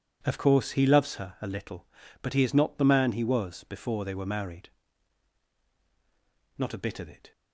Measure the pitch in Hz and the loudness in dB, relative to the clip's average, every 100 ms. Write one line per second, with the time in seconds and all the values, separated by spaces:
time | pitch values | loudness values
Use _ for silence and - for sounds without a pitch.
0 | _ _ - - 139 139 - - 135 143 | _ _ -6 0 4 4 2 0 4 4
1 | 143 - 92 - 104 98 - 90 _ _ | 2 -10 -12 -10 -8 -8 -10 -14 _ _
2 | - - 139 135 123 139 151 - 135 135 | -20 -10 -2 0 4 4 2 2 4 4
3 | 131 110 113 127 92 - - 98 - 107 | 2 0 0 0 -2 -10 -14 -10 -6 -4
4 | 95 95 95 104 95 85 - _ _ _ | -4 -6 -4 -4 -6 -10 -20 _ _ _
5 | _ _ _ _ _ _ _ _ _ _ | _ _ _ _ _ _ _ _ _ _
6 | _ _ _ _ _ - 127 - 117 - | _ _ _ _ _ -6 -6 -4 -8 -8
7 | 85 - - _ _ | -14 -16 -20 _ _